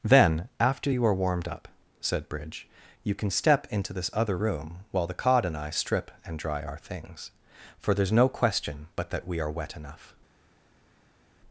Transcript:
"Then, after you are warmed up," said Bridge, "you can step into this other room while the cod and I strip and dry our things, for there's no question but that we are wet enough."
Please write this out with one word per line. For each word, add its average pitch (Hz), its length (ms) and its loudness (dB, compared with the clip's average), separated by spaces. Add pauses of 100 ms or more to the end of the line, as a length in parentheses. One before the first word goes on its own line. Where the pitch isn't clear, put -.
"Then, 98 460 6 (100)
after 131 300 0
you 123 140 0
are 107 100 4
warmed 92 320 0
up," - 220 -8 (320)
said - 300 -4
Bridge, 76 400 -10 (340)
"you 101 100 0
can 101 160 -2
step - 400 2
into 104 220 -4
this 92 220 -4
other 110 240 0
room 90 560 -4
while 87 160 0
the 90 80 -6
cod 127 280 2
and 80 140 -4
I 73 140 -6
strip - 400 -4 (120)
and 80 140 -6
dry 73 240 -4
our 73 160 -8
things, - 540 -12 (480)
for 101 160 2
there's 98 160 2
no 120 180 6
question 76 680 -2
but 87 140 -4
that - 160 -6
we 87 140 -2
are 78 100 -2
wet 78 260 -6
enough." 76 400 -14 (1400)